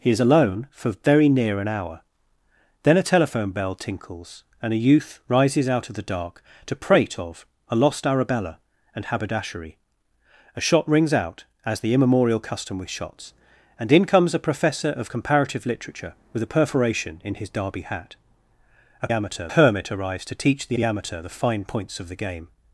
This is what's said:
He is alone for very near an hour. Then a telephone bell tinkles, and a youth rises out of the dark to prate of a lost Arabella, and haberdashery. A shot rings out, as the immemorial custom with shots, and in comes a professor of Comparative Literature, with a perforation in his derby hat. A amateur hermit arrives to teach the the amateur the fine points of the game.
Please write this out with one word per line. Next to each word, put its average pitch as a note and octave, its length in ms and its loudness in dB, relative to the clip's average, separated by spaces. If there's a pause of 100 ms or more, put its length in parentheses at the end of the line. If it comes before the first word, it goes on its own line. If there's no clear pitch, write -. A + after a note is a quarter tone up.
He B2 80 2
is A2 100 4
alone B2 520 4
for A2 320 -6
very D3 260 6
near A2+ 300 2
an G2 80 -4
hour. F#2 340 -6 (800)
Then D#3 160 4
a F#3+ 60 2
telephone B2+ 480 0
bell F#2+ 240 -4
tinkles, - 680 -12 (160)
and A2+ 140 -4
a A2+ 100 -2
youth C#3+ 360 4 (100)
rises C3+ 400 2
out B2 200 -2
of G#2 60 -14
the G#2+ 60 -6
dark F2 400 -8 (240)
to C3 100 -6
prate - 440 2
of E2+ 260 -10 (240)
a A#2 60 -2
lost C#3 320 2
Arabella, B2 500 -2 (360)
and G#2+ 120 -8
haberdashery. G#2+ 720 -6 (800)
A - 40 -8
shot D#3+ 280 2
rings D#3 240 4
out, F#2 320 -2 (200)
as A2 140 -4
the A2 140 0
immemorial B2+ 460 4
custom - 380 -8
with F#2 120 -10
shots, - 440 -12 (460)
and A#2 120 0
in E3+ 120 8
comes F3 300 4
a E3+ 60 -2
professor D3+ 500 -2
of B2 220 -6
Comparative C3+ 580 -2
Literature, - 480 -8 (180)
with A2 80 -2
a A2+ 60 -4
perforation A#2+ 760 0
in G2+ 120 -6
his G#2 140 -12
derby G2 320 -6
hat. E2+ 340 -10 (880)
A A2+ 80 -6
amateur G2+ 380 -4
hermit A2 440 4
arrives F#2+ 340 -6
to - 100 -10
teach C#3 320 -2
the A#2+ 120 -2
the A#2 120 0
amateur F#2+ 380 -4
the F2 60 -12
fine A2+ 340 -2
points - 380 -8
of F2 80 -12
the F2+ 80 -12
game. F2 320 -10 (240)